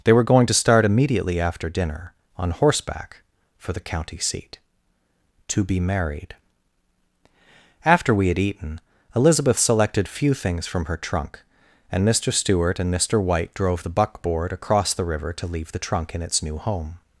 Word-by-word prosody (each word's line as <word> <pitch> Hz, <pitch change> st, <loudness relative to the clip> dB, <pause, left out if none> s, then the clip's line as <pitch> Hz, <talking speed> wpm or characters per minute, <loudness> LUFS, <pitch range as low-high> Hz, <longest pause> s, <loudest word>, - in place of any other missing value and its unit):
They 110 Hz, -, +7 dB
were 120 Hz, +2 st, +6 dB
going 125 Hz, +1 st, +6 dB
to 110 Hz, -, 0 dB
start 115 Hz, +1 st, +6 dB
immediately 105 Hz, -5 st, +1 dB
after 85 Hz, -1 st, -3 dB
dinner, 85 Hz, 0 st, -6 dB, 0.2 s
on 90 Hz, -1 st, -4 dB
horseback, 85 Hz, -, -1 dB, 0.4 s
for -, -, -7 dB
the -, -, -7 dB
county -, -, -8 dB
seat, -, -, -4 dB, 0.9 s
to 105 Hz, -, +1 dB
be 95 Hz, -1 st, -2 dB
married. 90 Hz, -5 st, -4 dB, 1.5 s
After 165 Hz, -6 st, +5 dB
we 100 Hz, -3 st, +2 dB
had 90 Hz, -, -1 dB
eaten, 90 Hz, -5 st, -4 dB, 0.4 s
Elizabeth 150 Hz, -6 st, +4 dB
selected 105 Hz, -4 st, +3 dB
few 145 Hz, +9 st, 0 dB
things 90 Hz, -, -4 dB
from 90 Hz, -3 st, -4 dB
her -, -, -5 dB
trunk, -, -, -6 dB, 0.5 s
and 90 Hz, -, 0 dB
Mister 115 Hz, +4 st, +2 dB
Stewart 95 Hz, -5 st, +1 dB
and 90 Hz, -1 st, -2 dB
Mister 90 Hz, +5 st, +1 dB
White 90 Hz, -3 st, -1 dB
drove 90 Hz, -3 st, -2 dB
the 100 Hz, -, -7 dB
buckboard 85 Hz, -3 st, -2 dB
across 95 Hz, -1 st, 0 dB
the 95 Hz, -, -3 dB
river 85 Hz, 0 st, -5 dB
to 90 Hz, -, -8 dB
leave 85 Hz, -2 st, -8 dB
the -, -, -6 dB
trunk 80 Hz, -, -4 dB
in 85 Hz, -, -6 dB
its 85 Hz, -, +1 dB
new 75 Hz, -3 st, -7 dB
home. 85 Hz, -3 st, -6 dB
95 Hz, 165 wpm, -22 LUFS, 85-110 Hz, 1.5 s, They